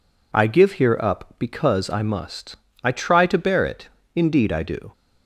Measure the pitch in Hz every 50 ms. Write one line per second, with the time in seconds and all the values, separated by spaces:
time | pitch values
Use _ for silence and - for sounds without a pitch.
0 | _ _ _ _ _ _ - 110 107 110 113 170 190 196 - - 135 120 117 -
1 | 113 104 92 - - _ - _ 127 120 - - - 139 104 95 95 - - 104
2 | 107 107 104 92 82 - - - - - - _ _ _ _ _ - 123 135 -
3 | - - 175 170 180 180 - 175 - 190 190 160 95 67 - - - - _ _
4 | _ _ _ 170 170 160 151 147 110 92 - 80 - 87 85 - - - _ _
5 | _ _ _ _ _